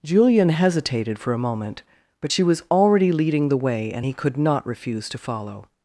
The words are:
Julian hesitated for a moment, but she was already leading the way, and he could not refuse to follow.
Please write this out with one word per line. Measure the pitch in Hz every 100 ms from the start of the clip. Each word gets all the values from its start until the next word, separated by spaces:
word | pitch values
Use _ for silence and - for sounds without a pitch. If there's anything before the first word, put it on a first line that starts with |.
Julian | 151 190 247 226 180
hesitated | 160 185 165 - 120 110 107
for | -
a | 117
moment, | 123 110 104 95 _ _ _ _
but | 147
she | -
was | 175 165 -
already | 180 208 208 185
leading | 160 160 151 147
the | 135
way, | 131 113 110
and | 107
he | 131
could | 131 147 131
not | 151 143 -
refuse | 117 - 110 -
to | 120
follow. | - 113 104 101 107 _